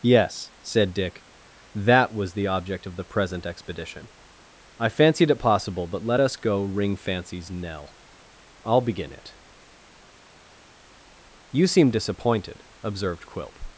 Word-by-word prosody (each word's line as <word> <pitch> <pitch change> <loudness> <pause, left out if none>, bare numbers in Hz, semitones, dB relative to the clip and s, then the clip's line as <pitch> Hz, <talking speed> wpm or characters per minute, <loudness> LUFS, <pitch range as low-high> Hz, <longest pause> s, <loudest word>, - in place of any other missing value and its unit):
'Yes,' 120 -2 +4
said 100 -6 +1
Dick, 95 -3 -4 0.5
'that 120 +3 +5
was 100 -5 -4
the 100 -1 -2
object 95 -1 -4
of 95 -2 -11
the 95 0 -8
present 90 -3 -3
expedition. 85 - -10 0.7
I 115 -1 +2
fancied 155 +5 +5
it 150 - +6
possible 100 -6 0
but 85 - -8
let 120 +3 +3
us 135 -1 +3
go 100 -3 0
ring 100 0 -2
fancy's 90 -2 -7
knell. 85 -5 -11 0.7
I'll 120 +3 +4
begin 115 -3 -5
it.' - - -18 2.2
'You 170 +8 +4
seem 170 -8 +6
disappointed,' 110 -1 -2 0.2
observed 100 -5 -5
Quilp. - - -12
100 Hz, 130 wpm, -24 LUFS, 90-120 Hz, 2.2 s, it